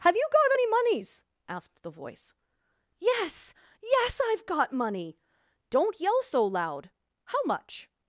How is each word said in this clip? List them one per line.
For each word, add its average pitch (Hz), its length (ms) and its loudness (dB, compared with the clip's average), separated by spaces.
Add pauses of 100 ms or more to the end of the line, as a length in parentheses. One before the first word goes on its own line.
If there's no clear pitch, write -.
"Have 349 140 6
you 539 160 2
got 554 240 6
any 523 160 4
moneys?" 440 580 0 (220)
asked - 360 -12
the 175 60 -10
voice. 147 460 -14 (640)
"Yes. 440 560 -2 (260)
Yes 494 460 0
I've 440 180 -2
got 302 280 -2
money." 202 440 -6 (540)
"Don't 349 300 2
yell 427 200 2
so 247 240 0
loud. 175 460 -4 (340)
How 508 200 -2
much?" - 440 -6 (200)